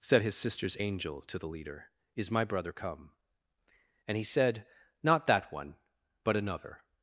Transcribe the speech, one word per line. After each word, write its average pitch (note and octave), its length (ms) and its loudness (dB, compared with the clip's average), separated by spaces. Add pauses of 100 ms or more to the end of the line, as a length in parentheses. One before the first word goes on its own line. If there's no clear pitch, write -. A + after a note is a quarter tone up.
Said B2 220 6
his G#2+ 120 0
sister's - 440 -2
angel F2 440 -4
to - 160 -8
the E2 100 -6
leader, D2+ 420 -10 (240)
"Is G#2 160 -4
my A2+ 140 2
brother F#2 280 -2
come?" D#2 400 -8 (920)
And G#2+ 100 0
he A2 60 -2
said, A#2 440 2 (360)
"Not D#3 240 4
that G#2 260 4
one, C#2+ 220 -8 (500)
but G#2+ 120 4
another." G2+ 460 -6 (200)